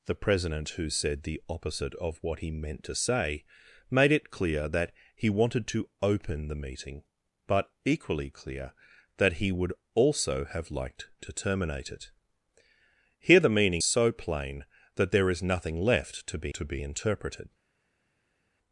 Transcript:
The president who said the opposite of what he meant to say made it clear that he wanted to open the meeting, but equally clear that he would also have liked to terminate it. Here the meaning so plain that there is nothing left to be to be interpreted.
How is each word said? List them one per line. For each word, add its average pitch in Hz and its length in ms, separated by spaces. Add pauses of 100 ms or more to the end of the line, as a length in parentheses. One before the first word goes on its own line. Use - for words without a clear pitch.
The 92 100
president 85 540
who 80 200
said 73 340
the 80 240
opposite 78 480
of 85 260
what 80 180
he 82 120
meant 78 340
to - 100
say 80 500 (440)
made 135 220
it 151 200
clear 78 380
that 85 240 (220)
he - 140
wanted 110 380
to - 220 (120)
open 98 460
the 76 80
meeting, 69 480 (440)
but 98 240 (140)
equally 85 440
clear 67 440 (440)
that 98 160
he 98 180
would 90 220 (200)
also 110 520
have - 260
liked 65 380 (120)
to - 100
terminate 85 600
it. - 200 (1080)
Here 175 200
the 151 100
meaning 101 340
so 117 300
plain 71 540 (300)
that 98 160
there 98 180
is 90 120
nothing 87 400
left 98 460
to - 100
be 73 160
to - 100
be 69 160
interpreted. - 680 (1200)